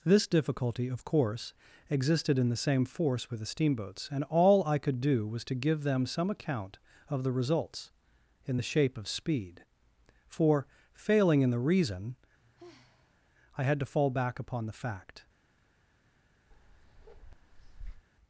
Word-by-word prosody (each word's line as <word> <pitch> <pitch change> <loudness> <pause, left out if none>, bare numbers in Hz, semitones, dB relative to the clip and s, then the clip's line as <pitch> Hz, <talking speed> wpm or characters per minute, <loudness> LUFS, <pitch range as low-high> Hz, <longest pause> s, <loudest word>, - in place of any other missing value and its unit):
This 200 +6 +6
difficulty, 125 - 0
of 125 -2 -7
course, 120 - 0 0.4
existed 150 +1 +2
in 125 -1 +3
the 120 - -1
same 130 +1 +1
force 130 -1 -2
with 120 - -7
the 110 - -8
steamboats 110 - -2
and 140 0 -2
all 180 +6 +6
I 150 -1 +1
could 140 -3 -2
do 125 -5 +1
was 115 +1 -6
to 135 - -4
give 150 +4 0
them 130 -3 0
some 170 +9 -1
account 115 - -7 0.3
of 140 -3 -3
the 130 - 0
results, 130 +4 -2 0.5
in 130 - -2
the 125 - 0
shape 135 0 +1
of 100 -4 -8
speed; 100 - -4 0.6
for, 150 - +2 0.3
failing 195 -9 +4
in 130 - +4
the 120 -1 0
reason, 130 - 0 1.4
I 140 - -2
had 145 +2 +2
to 135 - -2
fall 140 +2 +1
back 125 -1 -3
upon 120 -2 -6
the 110 - -8
fact. 100 -5 -10
130 Hz, 145 wpm, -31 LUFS, 120-150 Hz, 1.4 s, This